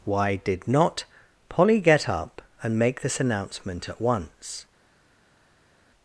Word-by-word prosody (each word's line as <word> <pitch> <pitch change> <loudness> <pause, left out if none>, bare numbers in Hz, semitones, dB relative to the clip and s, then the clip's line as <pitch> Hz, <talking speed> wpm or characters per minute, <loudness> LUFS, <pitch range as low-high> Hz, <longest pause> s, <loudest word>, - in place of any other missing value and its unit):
Why 100 -1 0
did 95 -1 -5
not - - +2 0.4
Polly 215 +7 +5
get 155 -6 +5
up - - -6 0.2
and 115 -1 -1
make 125 +5 +1
this 140 0 -2
announcement 100 -6 -4
at - - -12
once? 115 -9 -4
115 Hz, 120 wpm, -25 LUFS, 100-140 Hz, 0.4 s, Polly